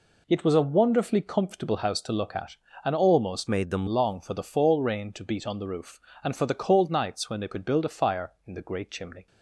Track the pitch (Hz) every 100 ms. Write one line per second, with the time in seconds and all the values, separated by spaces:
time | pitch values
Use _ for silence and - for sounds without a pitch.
0 | _ _ _ 170 165 156 143 160 233 240
1 | - 208 - - 185 - 170 104 104 101
2 | - 107 98 - 80 - _ - 139 151
3 | 190 160 98 92 - 101 90 95 98 113
4 | 120 92 - 101 - 143 151 156 127 104
5 | 104 - 98 107 104 104 95 90 - -
6 | _ - 143 - 135 135 - 190 170 160
7 | 104 - - 107 101 104 95 147 156 -
8 | 123 92 87 _ - 90 95 92 101 -
9 | 90 90 _ _